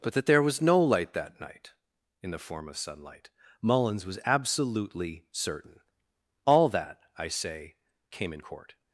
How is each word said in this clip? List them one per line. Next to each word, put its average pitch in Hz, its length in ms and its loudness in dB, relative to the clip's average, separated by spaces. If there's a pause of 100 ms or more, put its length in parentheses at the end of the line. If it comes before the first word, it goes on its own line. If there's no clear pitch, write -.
But 120 120 -4
that 135 120 0
there 147 160 8
was 143 200 0
no 175 200 6
light 104 320 2
that - 260 -6
night - 340 -16 (500)
in 92 80 -6
the 82 80 -8
form 78 280 -10
of 73 100 -12
sunlight, 73 520 -12 (320)
Mullins 110 440 2
was 95 200 -8
absolutely 110 1080 -2
certain. - 500 -10 (640)
All 151 240 6
that, 82 320 -4 (160)
I 82 100 -8
say, 80 480 -8 (360)
came 87 220 -6
in 76 80 -12
court. - 360 -16 (180)